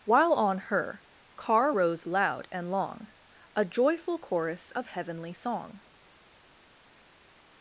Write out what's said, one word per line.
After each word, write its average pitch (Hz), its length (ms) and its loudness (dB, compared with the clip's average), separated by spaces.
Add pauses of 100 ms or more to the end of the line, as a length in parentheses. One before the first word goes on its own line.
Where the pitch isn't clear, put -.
While 302 300 6
on 208 240 2
her - 460 -4 (320)
car 240 360 2
rose 175 380 0
loud 170 460 0
and 175 180 -6
long 190 380 -6 (440)
A 208 120 2
joyful 311 520 2
chorus 170 540 -4
of 247 180 -6
heavenly 165 460 -8
song. 202 520 -8 (1800)